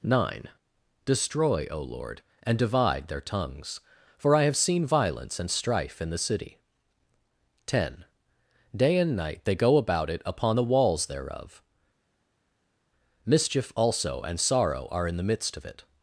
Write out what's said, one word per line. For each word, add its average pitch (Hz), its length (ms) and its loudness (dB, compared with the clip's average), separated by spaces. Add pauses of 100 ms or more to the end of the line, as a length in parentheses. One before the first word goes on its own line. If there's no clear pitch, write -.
Nine 113 460 0 (560)
Destroy, 135 640 0
O 78 120 -6
Lord, 62 400 -10 (200)
and 117 160 2
divide 110 500 2
their 71 140 -6
tongues: - 600 -6 (360)
for 143 180 4
I 151 80 4
have 143 140 2
seen 175 260 2
violence 110 560 0
and 87 120 -4
strife - 500 -2
in 82 80 -4
the 82 80 -4
city. - 400 -4 (1080)
Ten 82 380 -2 (680)
Day 139 220 4
and 170 180 2
night 80 300 -6
they 101 80 2
go 123 240 6
about 85 320 2
it 82 160 -4
upon 110 320 0
the 123 80 2
walls 117 440 2
thereof: - 540 -10 (1600)
mischief 139 520 2
also 110 460 0
and 80 180 -4
sorrow 82 500 0
are 87 160 -2
in 85 80 -4
the 87 80 -4
midst 107 320 -4
of - 100 -12
it. - 200 -16 (180)